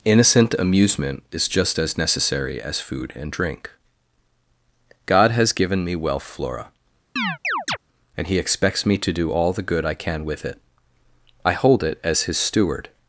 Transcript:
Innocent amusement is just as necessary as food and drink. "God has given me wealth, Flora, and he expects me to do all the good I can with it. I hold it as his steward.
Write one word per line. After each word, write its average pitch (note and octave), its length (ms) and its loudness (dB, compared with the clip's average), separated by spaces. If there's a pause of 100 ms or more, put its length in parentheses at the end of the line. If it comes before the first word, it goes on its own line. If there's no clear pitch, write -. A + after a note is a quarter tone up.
Innocent A2+ 540 6
amusement F#2 640 2 (100)
is D#2+ 160 -4
just - 300 0
as D#2+ 180 -2
necessary C#2 640 -2
as A1+ 200 -8
food - 360 -8
and D2+ 160 -8
drink. - 380 -6 (1400)
"God G2 240 6
has A2+ 240 2
given F#2 320 0
me F2 100 -4
wealth, D#2 280 -4
Flora, B1+ 480 -8 (1500)
and E2+ 80 -4
he F#2 140 0
expects - 440 -2
me G2+ 140 2
to - 140 -2
do E2 180 -2
all E2+ 220 0
the F#2+ 100 -4
good E2 240 -2
I D#2 80 -2
can D#2 300 -6
with D2+ 200 -6
it. - 140 -8 (880)
I F2+ 60 4
hold C3 320 4
it D#2 180 -4
as D#2+ 220 0
his - 160 -4
steward. - 500 0 (180)